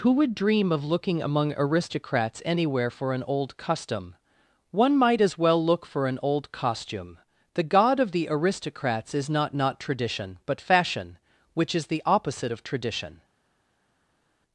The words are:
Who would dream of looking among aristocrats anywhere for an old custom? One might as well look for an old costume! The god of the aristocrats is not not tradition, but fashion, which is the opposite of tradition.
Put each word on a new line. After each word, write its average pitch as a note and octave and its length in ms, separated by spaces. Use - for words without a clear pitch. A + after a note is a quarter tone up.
Who B3 120
would C4 200
dream G3+ 380
of D3+ 120
looking E3 380
among D3 360
aristocrats C#3+ 840
anywhere D3+ 460
for C3 240
an B2+ 80
old C#3 360
custom? G2+ 580
One C4 260
might A#3+ 240
as G3 160
well E3 260
look E3 220
for C#3 220
an C3 160
old C#3+ 280
costume! G2 680
The D#3+ 160
god A#3 300
of A#3 120
the E3 160
aristocrats D3 880
is C#3+ 160
not D3+ 240
not C3+ 260
tradition, A2+ 680
but C3+ 120
fashion, G#2+ 600
which E3 220
is E3 100
the D#3+ 180
opposite D#3+ 480
of A#2 140
tradition. G#2+ 560